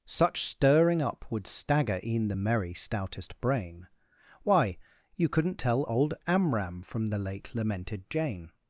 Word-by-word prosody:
Such - - +3
stirring 160 +4 +5
up 140 - -3
would 110 -5 -5
stagger 145 -10 +1
e'en 115 -2 -1
the 100 - -3
merry 100 -2 -1
stoutest 95 -2 -3
brain; 95 -9 -2 0.6
Why, - - +3 0.4
you 165 - +2
couldn't 170 +4 0
tell 125 +3 +1
old 140 +7 +1
Amram 115 - 0
from 110 +3 -4
the 105 -1 -2
late 100 +3 -7
lamented 105 -3 -4
Jane. 110 - -3
110 Hz, 145 wpm, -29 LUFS, 95-145 Hz, 0.6 s, stirring